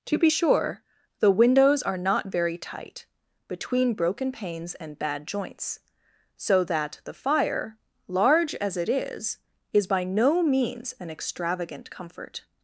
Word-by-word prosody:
To 305 - +1
be 325 - +6
sure, 320 +1 +2 0.4
the 205 - +6
windows 265 +6 +6
are 190 - -2
not 190 +1 0
very 170 -1 0
tight, - - -11 0.4
between 250 -2 0
broken 200 +10 -1
panes 175 -8 -7
and 155 -4 -12
bad 150 0 -4
joints, 200 +1 -5 0.6
so 190 -3 +3
that 155 -3 -3
the - - -9
fire, 265 -6 -1 0.3
large 290 - +3
as 200 -2 -3
it 170 - -2
is, 270 - -2 0.3
is 205 -2 +4
by 190 -1 0
no 250 - +3
means 255 -3 0
an 175 -3 -9
extravagant 170 +2 -5
comfort. 175 -1 -11
195 Hz, 140 wpm, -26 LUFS, 175-260 Hz, 0.6 s, be